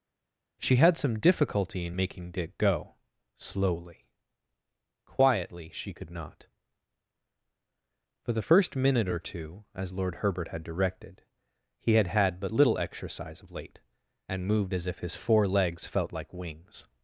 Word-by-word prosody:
She 130 - +4
had 165 +5 +7
some 120 -7 0
difficulty 105 - +2
in 85 +1 -6
making 90 -1 -4
Dick 85 -3 -6
go - - +1 0.4
slowly 85 -3 -4 1.0
quietly 90 -11 +2
she - - -7
could 80 - -12
not 85 -3 -11 1.8
for 120 - -1
the 110 -1 -1
first 175 - +5
minute 130 -6 +3
or 85 -1 -1
two, 85 +4 -9
as 95 -1 -6
lord 95 -2 -3
Herbert 95 -4 -1
had 80 - -7
directed. 95 +3 -4 0.5
He 115 - +1
had 110 -3 +5
had 95 -1 +2
but 95 - -3
little 125 0 +5
exercise - - -6
of - - -21
late, - - -11 0.5
and 95 -1 -4
moved 105 -2 +1
as 90 -1 -2
if 90 0 -4
his 90 -1 -4
four 110 -3 +3
legs 90 -3 +1
felt - - -2
like - - -8
wings. 85 -1 -10
95 Hz, 150 wpm, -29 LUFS, 85-110 Hz, 1.8 s, had